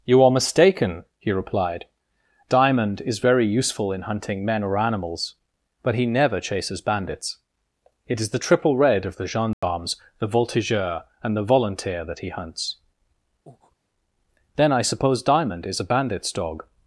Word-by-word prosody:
"You 130 +1 +7
are 130 - +9
mistaken," 130 - +4
he 110 - -2
replied; 95 -3 -3 0.6
"Diamond 130 -6 +3
is 120 -5 -3
very 125 0 +4
useful 105 -2 0
in 95 -1 -7
hunting 105 -1 -5
men 110 -2 0
or 100 0 -1
animals, 95 -7 -2 0.5
but 125 - 0
he 125 +2 +1
never 130 +5 +2
chases - - -4
bandits. 100 -4 -4 0.7
It 125 - -2
is 110 -1 -2
the 125 - -2
triple 160 -3 +3
red 115 -9 +4
of 95 - -8
the 95 - -6
gendarmes, 90 -7 -2 0.2
the 110 - -3
voltigeur, 110 -5 0 0.2
and 110 -3 -2
the 105 - -1
volunteer 100 -8 +1
that - - -10
he - - -8
hunts." 80 -1 -6 1.8
"Then 150 0 +5
I 125 - +3
suppose 125 +2 +1
Diamond 85 +1 +1
is 95 -2 -3
a - - -11
bandit's - - 0
dog?" - - -6
110 Hz, 155 wpm, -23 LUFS, 95-125 Hz, 1.8 s, are